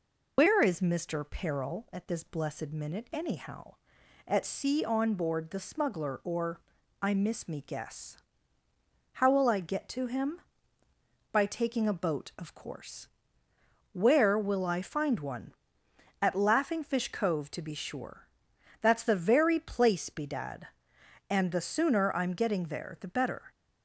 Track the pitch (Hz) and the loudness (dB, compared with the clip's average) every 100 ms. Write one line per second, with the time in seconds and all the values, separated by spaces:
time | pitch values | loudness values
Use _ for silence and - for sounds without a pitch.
0 | _ _ _ - 339 427 220 175 180 170 | _ _ _ 4 6 8 4 4 2 0
1 | - 151 147 - 170 143 131 180 - 180 | -2 -6 -6 -6 -2 -2 -4 -6 -8 -12
2 | - 170 - 165 156 - 151 151 151 180 | -6 -6 -4 -4 -4 -4 -6 -4 -4 -6
3 | 247 311 339 151 - 98 - - _ _ | -6 -6 -4 -6 -8 -14 -16 -20 _ _
4 | _ - - 208 - - 277 294 220 220 | _ -20 -2 -2 -2 -4 0 0 0 0
5 | 226 190 165 160 160 190 - - 285 175 | 0 0 0 -2 -4 -10 -10 -4 -2 -2
6 | 147 131 175 170 170 165 _ _ _ _ | -4 -4 -4 -2 -4 -6 _ _ _ _
7 | 196 196 202 226 - 151 - 135 78 - | 0 2 0 -2 -6 -8 -6 -8 -8 -12
8 | - - _ _ _ _ _ _ _ _ | -16 -20 _ _ _ _ _ _ _ _
9 | _ - 262 277 262 202 170 185 - 247 | _ 2 4 4 4 2 -2 -6 -4 -6
10 | 247 262 277 349 _ _ _ _ _ _ | -4 -2 -2 -6 _ _ _ _ _ _
11 | _ _ _ 214 202 - 233 233 214 180 | _ _ _ 0 0 -2 -2 0 0 0
12 | 170 147 - - 165 - - - - - | -2 -2 -6 -16 -16 -14 -12 -12 -14 -16
13 | - _ _ _ _ _ _ _ _ 180 | -18 _ _ _ _ _ _ _ _ 2
14 | 220 302 208 214 202 196 180 175 185 302 | 6 8 6 4 0 0 0 -2 -2 -2
15 | 302 208 143 120 85 _ _ _ _ _ | 0 0 -2 -6 -10 _ _ _ _ _
16 | - _ 196 190 202 240 285 330 294 262 | -20 _ 0 2 4 4 2 -4 0 -2
17 | - - 190 156 143 - 156 147 - 143 | -2 -2 0 0 -4 -8 -8 -8 -8 -8
18 | 110 - - _ _ _ - - 220 226 | -10 -14 -20 _ _ _ -20 2 4 4
19 | - 196 170 254 330 330 - - 240 180 | 2 2 6 6 6 2 -2 4 4 4
20 | - - 143 135 123 - 170 _ _ _ | -4 -8 -6 -6 -6 -10 -14 _ _ _
21 | - - _ 196 185 175 - - 330 214 | -20 -20 _ 0 2 0 -2 0 2 4
22 | 196 - 180 180 226 196 165 139 - - | 2 0 -2 0 0 0 -2 -6 -8 -12
23 | 185 247 240 131 - _ _ _ | -6 -2 -2 -4 -12 _ _ _